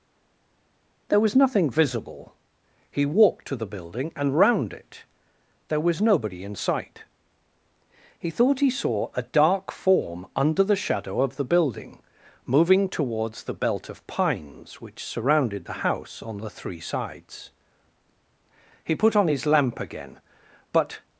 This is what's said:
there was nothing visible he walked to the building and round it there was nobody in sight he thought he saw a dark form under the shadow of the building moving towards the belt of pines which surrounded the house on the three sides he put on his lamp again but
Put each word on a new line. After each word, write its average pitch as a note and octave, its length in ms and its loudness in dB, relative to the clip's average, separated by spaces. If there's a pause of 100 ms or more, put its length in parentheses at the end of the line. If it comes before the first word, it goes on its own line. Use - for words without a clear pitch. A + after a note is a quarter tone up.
(1080)
there G#3 120 4
was A3 140 2
nothing B3+ 340 4
visible A2 680 -2 (560)
he C#3+ 140 0
walked F3 420 2
to C3+ 100 -4
the G#2+ 100 -4
building G2 500 -8
and C#3+ 200 0
round F3 360 2
it - 320 -18 (640)
there D#3 120 0
was E3 200 0
nobody G#2+ 420 0
in G#2 120 -8
sight - 500 -4 (1120)
he E3 120 -6
thought C4 300 2
he C#4 100 4
saw A#2 440 -2
a A#2+ 80 -2
dark E3+ 480 2
form F2+ 640 0
under D#3 280 4
the G3 140 2
shadow G2+ 440 -2
of C3 160 -2
the C#3 80 -2
building C#3+ 560 0 (460)
moving F3 440 4
towards A2+ 540 -4
the A2 100 -4
belt G#2 340 -2
of - 200 -14
pines G2+ 720 -4
which - 240 -14
surrounded A#2 640 0
the - 200 -8
house - 380 -4
on A2 160 -8
the G#2+ 100 -8
three F2+ 320 -8
sides F2 720 -10 (1300)
he D#3+ 120 -2
put G#3+ 200 2
on G3+ 120 4
his C#3+ 180 -2
lamp C#3+ 340 2
again C#2+ 420 -10 (520)
but - 280 0 (180)